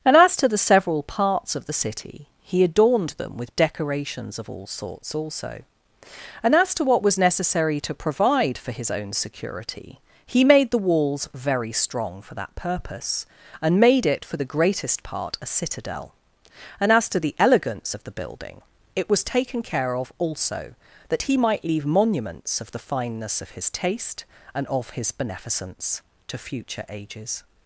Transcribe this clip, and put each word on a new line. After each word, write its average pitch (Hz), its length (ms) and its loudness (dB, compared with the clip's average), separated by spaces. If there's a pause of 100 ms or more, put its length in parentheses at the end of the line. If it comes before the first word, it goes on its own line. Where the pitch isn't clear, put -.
And 269 140 8
as 349 200 8
to 262 120 4
the 214 80 2
several 185 460 4
parts - 520 -2
of 131 100 -8
the 147 80 -6
city, - 540 -6 (160)
he 180 200 2
adorned 208 480 4
them 107 260 -8
with 120 180 -10
decorations 143 840 -2
of 107 100 -12
all 95 160 -10
sorts - 480 -10
also; 156 480 -8 (800)
and 240 140 4
as 359 180 4
to - 100 0
what 254 200 4
was 190 160 4
necessary 170 600 2
to - 120 -6
provide 196 640 0
for - 140 -8
his 117 180 -6
own 101 240 -4
security, - 840 -8 (260)
he 254 180 4
made 277 280 8
the 233 100 2
walls 151 540 2
very 127 360 -2
strong 101 520 -4
for - 100 -18
that - 220 -10
purpose, - 720 -6 (340)
and 165 180 2
made 240 280 6
it 139 180 -2
for - 120 -8
the 135 160 -6
greatest 160 500 0
part 95 360 -8
a - 60 -12
citadel; - 680 -6 (640)
and 202 120 2
as 226 180 4
to 180 100 0
the 160 180 -2
elegance 170 580 2
of 104 120 -10
the 104 120 -12
building, 60 440 -12 (340)
it - 140 -4
was 202 120 4
taken 254 400 -2
care 127 360 -2
of 131 200 -6
also, 123 580 -4 (340)
that 160 140 -2
he 269 160 2
might 226 280 2
leave 156 220 0
monuments 151 720 0
of - 100 -12
the - 140 -10
fineness 117 560 -4
of - 160 -14
his - 140 -6
taste, - 540 -6 (280)
and 139 140 -6
of 131 240 -4
his 120 200 -4
beneficence, - 920 -8 (240)
to - 100 -10
future - 500 -10
ages. 104 560 -12 (220)